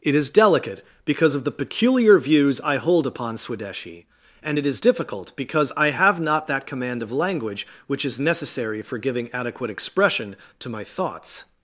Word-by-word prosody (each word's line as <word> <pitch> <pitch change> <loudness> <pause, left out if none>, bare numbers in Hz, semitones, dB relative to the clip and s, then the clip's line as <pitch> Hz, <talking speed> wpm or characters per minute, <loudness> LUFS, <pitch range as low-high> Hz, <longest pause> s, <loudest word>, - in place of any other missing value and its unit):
It 145 - 0
is 145 -2 +2
delicate 215 +5 +4 0.2
because 150 0 +2
of 140 - -4
the - - -3
peculiar 220 - +4
views 140 -3 +3
I 145 -2 0
hold 165 +2 +1
upon 120 -3 -6
Swadeshi, 85 -5 -6 0.4
and 150 0 -2
it 145 - -1
is 140 -2 +1
difficult 245 +2 0
because 140 +1 -1
I 150 0 +3
have 190 +3 +3
not 155 -1 -1
that 135 -1 -3
command 125 -3 -6
of 115 +1 -9
language 130 - -3 0.2
which 140 +1 -1
is 130 -2 -1
necessary 140 -9 +2
for 120 +3 -9
giving 120 -1 -5
adequate 120 -1 -6
expression 135 - +1 0.2
to - - -3
my - - -9
thoughts. - - -4
140 Hz, 175 wpm, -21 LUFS, 125-160 Hz, 0.4 s, delicate